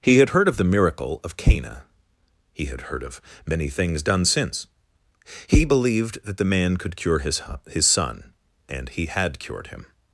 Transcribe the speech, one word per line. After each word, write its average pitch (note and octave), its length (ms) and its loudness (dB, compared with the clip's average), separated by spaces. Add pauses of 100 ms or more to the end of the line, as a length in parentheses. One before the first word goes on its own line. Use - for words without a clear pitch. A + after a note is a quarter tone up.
He B2+ 160 6
had C3+ 120 8
heard G3 180 4
of D3+ 100 0
the G2+ 60 2
miracle F2 600 2
of - 140 -10
Cana; A1+ 460 0 (680)
he D#2 120 -6
had C2 240 -12
heard C2 140 -8
of - 180 -14 (240)
many D#2+ 240 -2
things E2 320 -2
done F#2 240 2
since: - 400 -2 (800)
he - 180 6
believed A#2+ 600 2
that G2+ 140 -8
the F#2+ 140 0
man F#2 260 2
could F2 180 -6
cure E2 240 0
his D2 240 -4 (240)
his D#2 180 -2
son, A#1+ 460 -2 (380)
and C2 180 -8
he E2 200 -6
had F2+ 300 -4
cured - 300 -12
him. - 200 -16 (260)